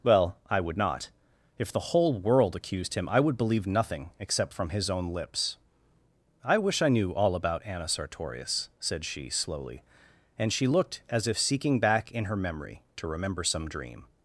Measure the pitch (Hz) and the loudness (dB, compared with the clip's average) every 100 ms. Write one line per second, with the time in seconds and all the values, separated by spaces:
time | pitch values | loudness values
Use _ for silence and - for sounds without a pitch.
0 | 123 101 87 - - 98 82 87 98 65 | 8 6 6 -2 0 0 0 0 0 0
1 | - _ _ _ _ - 113 104 - 170 | -8 _ _ _ _ -6 -4 -2 2 2
2 | 170 113 98 131 101 90 - 95 87 - | 4 2 4 4 4 0 -6 -4 -4 -4
3 | 90 117 151 123 113 113 95 101 110 76 | 0 2 2 0 2 2 2 0 0 -6
4 | 69 _ 101 - 101 - 87 101 95 92 | -10 _ -4 -2 -2 -4 -4 -2 -2 -2
5 | 87 87 73 - - - _ _ _ _ | -2 -6 -6 -4 -6 -8 _ _ _ _
6 | _ _ _ _ 123 208 196 - 156 120 | _ _ _ _ 0 2 2 2 4 4
7 | 95 87 101 90 85 82 107 90 82 - | 2 2 2 2 -2 -2 -6 -8 -4 -4
8 | 73 - 78 62 64 - - _ - 82 | -6 -8 -8 -8 -6 -6 -6 _ -6 -4
9 | 78 - 65 - - 73 64 62 _ - | -6 -10 -6 -6 -4 -6 -8 -12 _ -20
10 | - _ _ - 110 - 127 165 - - | -20 _ _ -4 -2 0 2 2 0 -8
11 | - 117 113 110 - 139 147 127 107 110 | -4 -2 0 0 0 0 2 4 4 4
12 | - 113 101 104 92 78 52 52 _ - | 0 -6 -2 -2 -2 -4 -10 -14 _ -8
13 | 82 80 95 92 87 80 78 78 62 55 | -6 -2 -2 -2 -2 -2 -4 -6 -10 -14
14 | - _ | -20 _